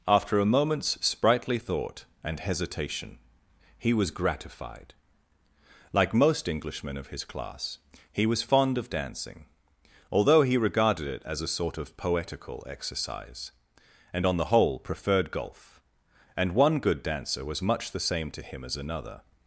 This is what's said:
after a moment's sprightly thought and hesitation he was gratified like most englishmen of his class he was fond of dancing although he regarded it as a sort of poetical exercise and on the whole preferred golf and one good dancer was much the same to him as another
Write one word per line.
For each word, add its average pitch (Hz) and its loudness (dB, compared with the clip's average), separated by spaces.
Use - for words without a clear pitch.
after 101 4
a 101 4
moment's 147 0
sprightly 120 2
thought - -4
and 78 -4
hesitation 76 -4
he 117 2
was 104 2
gratified 71 -6
like 95 4
most 139 4
englishmen 73 -6
of 69 -10
his 71 -10
class - -10
he 107 0
was 110 2
fond 135 4
of 120 -6
dancing 65 -8
although 131 6
he 127 4
regarded 107 2
it 65 -6
as 76 -4
a 78 -4
sort - -4
of 76 -8
poetical 85 -4
exercise - -10
and 90 0
on 92 2
the 80 2
whole 87 4
preferred 95 0
golf - -10
and 90 0
one 147 6
good 82 2
dancer 71 -6
was 78 -6
much 104 -2
the 90 -6
same 80 -2
to - -12
him 65 -12
as 64 -8
another 69 -8